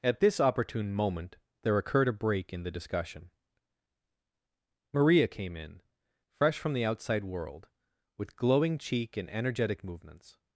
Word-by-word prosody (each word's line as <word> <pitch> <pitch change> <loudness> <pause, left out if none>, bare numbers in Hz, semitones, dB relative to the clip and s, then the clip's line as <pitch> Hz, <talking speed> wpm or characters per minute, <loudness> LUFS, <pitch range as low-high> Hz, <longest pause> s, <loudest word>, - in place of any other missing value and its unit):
At 125 -1 +2
this 205 0 +5
opportune 115 -5 +1
moment 95 -4 -3 0.2
there 105 -2 +2
occurred 135 +6 +3
a 125 - +2
break 105 -3 -2
in 90 -2 -8
the 90 - -6
discussion. 85 -1 -7 1.6
Maria 150 +3 +6
came 95 -5 -9
in, 80 -2 -14 0.5
fresh 150 +2 +2
from 155 - -3
the 125 -3 0
outside 110 -1 -1
world, 90 -3 -9 0.5
with - - -9
glowing 145 +6 +3
cheek 120 -4 -4
and 105 -4 -6
energetic 110 -1 -2
movements. 85 -3 -15
110 Hz, 140 wpm, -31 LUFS, 90-130 Hz, 1.6 s, Maria